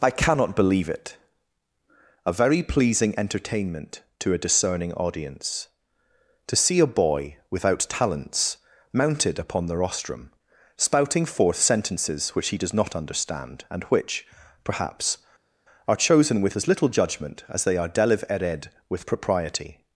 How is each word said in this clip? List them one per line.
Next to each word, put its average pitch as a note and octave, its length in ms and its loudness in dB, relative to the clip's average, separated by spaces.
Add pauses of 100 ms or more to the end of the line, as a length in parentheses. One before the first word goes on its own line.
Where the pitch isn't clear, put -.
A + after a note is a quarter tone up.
I C3 60 6
cannot B2+ 460 2
believe F#2+ 340 4
it - 280 -8 (1080)
a F2+ 80 0
very C#3 300 2
pleasing A#2 540 2
entertainment G2 840 -4 (180)
to F#2+ 140 0
a F2 40 2
discerning F2 560 0
audience, D#2+ 760 -6 (800)
to - 80 -4
see - 240 4
a D#3+ 80 8
boy D2+ 500 0 (120)
without F#2 400 0
talents, - 680 -2 (360)
mounted C3 460 0
upon F2 280 -4
the E2+ 100 -2
rostrum, C#2 540 -6 (460)
spouting D3 480 2
forth F2+ 320 2
sentences E2+ 720 0
which - 200 -4
he G2+ 80 -4
does F2+ 160 -4
not G#2 220 0
understand, C#2+ 760 -8
and F2 160 -8
which, - 400 0 (400)
perhaps, - 520 -4 (680)
are A2 100 4
chosen C#3+ 440 4
with G2 160 0
as G2+ 120 -2
little E3+ 200 2
judgment E2+ 600 -2
as - 160 -4
they F#2 120 2
are F2 120 -2
deliv A2 380 2
ered F2+ 420 -4 (220)
with - 180 -6
propriety. E2 720 -2 (160)